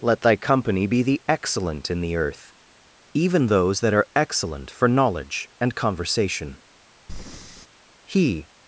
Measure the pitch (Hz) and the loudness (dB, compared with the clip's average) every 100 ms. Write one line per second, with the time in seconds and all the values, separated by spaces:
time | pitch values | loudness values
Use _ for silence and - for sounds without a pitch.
0 | 117 110 117 107 - 131 120 92 98 123 | 0 2 4 2 2 0 2 0 2 2
1 | 123 135 - 156 - 113 90 76 - 87 | 2 0 0 -2 -2 -4 -4 -6 -6 -4
2 | 85 85 73 - - _ _ _ _ _ | -2 -2 -2 -4 -20 _ _ _ _ _
3 | _ 147 180 175 120 101 90 98 113 104 | _ -2 2 2 4 4 4 2 2 2
4 | - 147 151 - 90 71 65 - 123 131 | 2 0 0 -4 -6 -8 -12 0 2 4
5 | 127 82 69 - - _ 123 - 113 87 | 2 0 -8 -10 -10 _ -4 -2 -4 -2
6 | 87 - 98 - 73 67 _ _ _ _ | -4 -2 -2 -4 -10 -14 _ _ _ _
7 | - - - - - - - _ _ _ | -14 -12 -12 -16 -20 -20 -20 _ _ _
8 | - 196 156 80 76 _ | -2 0 2 0 -8 _